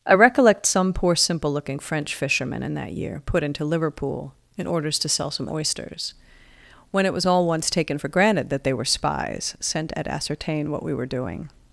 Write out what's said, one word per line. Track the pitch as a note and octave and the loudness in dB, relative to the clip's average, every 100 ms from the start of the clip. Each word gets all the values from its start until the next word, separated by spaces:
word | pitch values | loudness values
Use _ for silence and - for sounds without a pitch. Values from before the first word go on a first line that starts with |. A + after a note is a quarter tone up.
I | - | 6
recollect | F#3+ A#3+ B3 A#3+ G3+ | 8 8 8 6 6
some | - F#3+ F#3 | 2 2 2
poor | F3+ F3+ | 2 2
simple | E3+ - E3+ D3+ | 2 2 0 0
looking | C#3+ C#3 C#3 | -2 -6 -10
French | - D#3 D3 | -4 -4 -4
fishermen | - C3+ - C3 A#2+ | -4 -2 0 -2 -4
in | C3 | -4
that | D3 - | -6 -6
year | - - - | -6 -6 -6
put | - F3 | -2 0
into | D3 C#3+ | 0 -2
Liverpool, | D3+ E3 D#3 - C#3 C3+ C#3 _ _ - | -2 0 -2 -2 -6 -4 -10 _ _ -10
in | - | -4
orders | E3+ D3+ D#3 | -2 -2 -2
to | D3+ | -2
sell | - D3 | -2 -2
some | - - | -4 -6
oysters, | D#3 D#3 - - - - - - - - - - - _ | -4 -2 -4 -8 -10 -10 -10 -20 -20 -20 -20 -20 -20 _
when | G3 | 0
it | F#3+ | 0
was | - | 0
all | F#3 F3+ | 2 4
once | F3 D#3+ - | 2 0 0
taken | F3+ D#3 C#3+ | 0 0 -4
for | F3 | 0
granted | F3+ G#3 F#3 - | 4 4 4 0
that | C#3 | -2
they | C3+ | 0
were | C3 | 0
spies, | C3+ - D3 D3 - - - - | -2 0 0 -2 -4 -6 -8 -6
sent | - D#3+ D#3+ - | -4 -4 -4 -6
at | D3 | -4
ascertain | D3 - D3+ - D3+ D3+ | -4 -4 -6 -2 -2 -2
what | C#3+ | -4
we | - | -2
were | C#3 | -4
doing. | B2+ C3 A#2 E2+ D#3 - - | -4 -4 -4 -8 -12 -16 -20